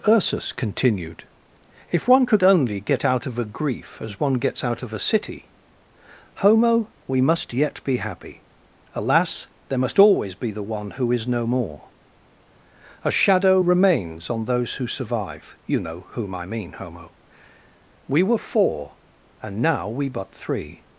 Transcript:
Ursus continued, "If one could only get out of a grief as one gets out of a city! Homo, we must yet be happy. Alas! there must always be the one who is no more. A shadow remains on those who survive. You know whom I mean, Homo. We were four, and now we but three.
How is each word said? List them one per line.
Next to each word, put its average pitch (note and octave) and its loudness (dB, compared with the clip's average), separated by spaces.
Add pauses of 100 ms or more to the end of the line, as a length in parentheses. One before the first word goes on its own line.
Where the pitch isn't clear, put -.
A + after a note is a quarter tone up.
Ursus - 2
continued, G2 -2 (640)
"If - 0
one C4 6
could G#3+ 4
only D3 4
get C3 0
out B2+ 0
of A#2 -4
a A#2+ 0
grief A2 -6
as A2 -8
one C#3 0
gets B2 -2
out A#2+ -2
of G#2+ -8
a G#2+ -6
city! - -2 (840)
Homo, A3+ 4 (140)
we C3 2
must D3+ 0
yet C#3 -2
be C3 0
happy. G2 -10 (480)
Alas! C3+ 0 (200)
there C3 -2
must B2+ 2
always D3+ 6
be A2+ -4
the G#2 -6
one G#2 -6
who A#2+ -2
is A#2 0
no A#2+ 0
more. A2+ -2 (1160)
A C#3+ 2
shadow F#3+ 4
remains F3 2
on A2+ -2
those B2 -2
who B2 -4
survive. G#2+ -6
You C#3 -2
know E2+ -8
whom G2 -6
I F2 -6
mean, G2+ -6
Homo. E2+ -14 (920)
We D3+ 2
were A3 2
four, E2 -2 (440)
and G#2 -6
now A#2 0
we C3+ -4
but A#2 -8
three. G2 -6 (140)